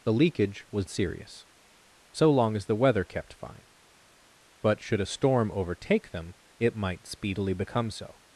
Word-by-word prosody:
The 115 - +2
leakage 110 - +2
was 100 -3 -3
serious - - -5 0.7
so 155 -1 +6
long 115 -6 +3
as 100 - -6
the 110 - +1
weather 115 -6 +4
kept 80 - -9
fine; - - -16 1.0
but 105 -1 +3
should 110 -3 -1
a - - -1
storm 125 0 +2
overtake 95 - -1
them 90 0 -11 0.2
it 115 0 +2
might 95 -5 -5
speedily 95 -2 -3
become 110 +4 -3
so. - - -13
105 Hz, 160 wpm, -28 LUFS, 95-120 Hz, 1.0 s, so